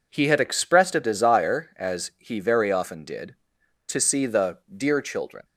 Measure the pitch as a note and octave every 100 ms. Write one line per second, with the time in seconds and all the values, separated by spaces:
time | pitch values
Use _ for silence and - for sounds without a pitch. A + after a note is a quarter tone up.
0 | _ - C#3+ D3 B2+ - - F3 F#3 D#3+
1 | A2+ G2+ A#2 A2+ E2 C3 E3 - F#2 F2+
2 | - _ - A2 F#2 A#2 G#2 F#2 - E2+
3 | D2+ A#1+ - - _ _ _ _ - C#3
4 | B2+ C#3 C3 G#2+ F#2 E2+ _ G2 C#3 C#3+
5 | - G#2 C2+ - -